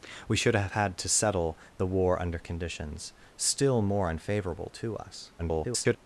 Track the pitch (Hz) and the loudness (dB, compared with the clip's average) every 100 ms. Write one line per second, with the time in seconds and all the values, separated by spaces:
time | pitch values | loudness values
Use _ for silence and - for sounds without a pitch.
0 | - - - 107 120 110 98 110 101 90 | -16 -16 -2 2 4 4 2 0 0 -2
1 | 95 - 107 95 82 - - - 95 95 | 0 2 4 2 0 -4 -16 -2 0 4
2 | 92 87 87 82 - 85 85 - 76 113 | 4 2 0 -4 -6 -6 -6 -6 -8 -10
3 | - - - - - - 139 120 101 101 | -12 -16 -20 -2 -2 2 2 4 2 2
4 | 90 80 - 104 95 80 82 - 117 104 | 2 0 -2 -2 -2 -6 -10 -8 -8 -8
5 | - - - - 85 80 78 117 - 117 | -10 -16 -18 -6 0 0 0 0 2 2